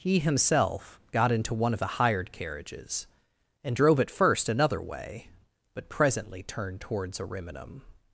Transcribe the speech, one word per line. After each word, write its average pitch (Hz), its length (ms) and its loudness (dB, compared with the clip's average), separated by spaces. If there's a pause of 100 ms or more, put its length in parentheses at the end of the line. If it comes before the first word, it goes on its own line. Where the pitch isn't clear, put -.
He 185 160 4
himself 135 800 2 (120)
got 120 200 2
into 113 220 0
one 113 220 0
of 104 60 -4
the 98 60 -2
hired 104 460 0
carriages, - 720 -10 (600)
and 123 100 -2
drove 143 240 6
at 113 100 2
first 156 380 2
another 113 340 2
way, 85 460 -10 (460)
but - 160 -10
presently 107 520 0
turned 95 380 -8
towards 95 400 -4
Ariminum. 95 640 -10 (320)